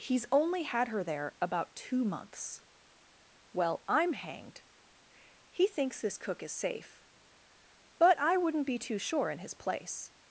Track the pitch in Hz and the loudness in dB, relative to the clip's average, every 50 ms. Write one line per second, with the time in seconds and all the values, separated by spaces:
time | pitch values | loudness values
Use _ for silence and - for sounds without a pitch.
0 | - - 254 247 - - - 285 311 339 359 370 311 277 - 233 247 247 220 208 | 2 2 2 2 2 4 4 4 6 4 0 -2 -2 -2 0 0 0 0 0 -2
1 | 175 165 151 143 147 - - - 190 180 190 170 - - - - - - 254 254 | -2 -2 -2 -4 -4 -6 -2 -2 -2 0 0 -2 -2 -4 -8 -16 -6 -2 -2 0
2 | 254 208 175 - - - - - - - - - - - - - - - - - | 0 0 -2 -4 -8 -14 -12 -12 -12 -12 -12 -14 -18 -20 -20 -20 -20 -20 -20 -20
3 | - - - - - - - - - - - 175 175 165 165 - - - 214 294 | -20 -20 -20 -20 -20 -20 -20 -20 -20 -6 -2 0 0 0 0 -4 -2 0 2 2
4 | 339 359 269 185 - 170 165 - 98 - - - - - - - - - - - | 2 0 -2 -4 -8 -12 -12 -12 -14 -18 -18 -20 -20 -20 -20 -20 -20 -20 -20 -20
5 | - - - - - - - - - - - - 359 427 - - 269 262 - - | -20 -20 -20 -20 -20 -20 -20 -20 -20 -14 0 2 2 2 2 -2 -2 -2 -2 -4
6 | - 202 - - - - 175 - - 151 - - - - - - - - - - | -4 -4 -4 -4 -6 -6 -6 -6 -8 -10 -6 -4 -4 -4 -4 -4 -10 -14 -20 -20
7 | - - - - - - - - - - - - - - - - - - - - | -20 -20 -20 -20 -20 -20 -20 -20 -20 -20 -20 -20 -20 -20 -20 -20 -20 -20 2 6
8 | 330 359 349 - 277 320 370 370 359 330 311 311 277 277 247 - - - 226 196 | 8 8 8 6 4 4 4 4 2 2 0 0 0 0 -2 -2 -2 -2 -2 -2
9 | - - 330 311 214 156 151 175 180 175 - - - 190 - - 175 170 - - | -2 0 0 0 0 0 -2 -6 -8 -12 -12 -6 -4 -4 -4 -4 -6 -8 -10 -10
10 | - - - - - - | -10 -14 -16 -20 -20 -20